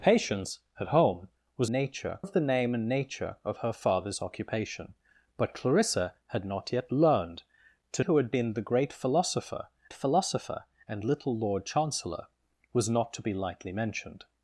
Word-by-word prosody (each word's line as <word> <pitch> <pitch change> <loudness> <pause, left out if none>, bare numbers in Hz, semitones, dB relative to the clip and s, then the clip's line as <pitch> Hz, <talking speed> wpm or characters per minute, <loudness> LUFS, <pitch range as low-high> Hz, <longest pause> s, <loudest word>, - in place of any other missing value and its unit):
Patience, 105 - +3 0.2
at - - -4
home, - - +5 0.3
was 125 -3 +2
nature 135 +2 -2
of 190 +1 -11
the 190 - +4
name 125 -5 +2
and 115 -2 -1
nature 135 +2 -2
of 105 - -3
her 115 -1 -1
father's 95 -2 0
occupation, - - -5 0.5
but - - 0
Clarissa 90 0 +3 0.2
had - - -3
not 100 -1 -5
yet 125 0 -2
learned 125 - +4 0.5
to - - +2
who 150 - +5
had 120 -5 +1
been 120 -4 +1
the 115 - -3
great 125 +6 +1
philosopher - - 0 0.2
philosopher - - 0 0.2
and 105 -1 -7
little 135 -3 0
Lord 100 -3 -1
Chancellor 150 +4 -1 0.5
was 120 -3 +3
not 115 0 +1
to - - -8
be 110 -2 -1
lightly 95 -1 -5
mentioned. 110 +2 -5
115 Hz, 160 wpm, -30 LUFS, 100-135 Hz, 0.5 s, home